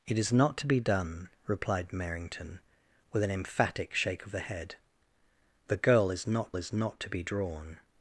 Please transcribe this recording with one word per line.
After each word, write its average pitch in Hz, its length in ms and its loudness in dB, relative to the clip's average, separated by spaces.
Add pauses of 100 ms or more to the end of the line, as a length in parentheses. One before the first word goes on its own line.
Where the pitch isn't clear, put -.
"It 110 100 0
is 110 160 2
not 139 240 6
to - 80 -6
be 139 140 4
done," 92 500 0 (160)
replied 95 440 -2
Merrington, 85 680 -6 (520)
with 107 100 2
an 104 80 2
emphatic 98 640 -2
shake - 320 -2
of 101 60 -12
the 98 80 -6
head. 87 360 -8 (920)
"The 104 100 2
girl 110 320 6
is 92 160 -4
not 110 300 -2
is 87 160 -4
not 110 300 -2
to - 80 -8
be 95 120 -2
drawn." 82 580 -4 (220)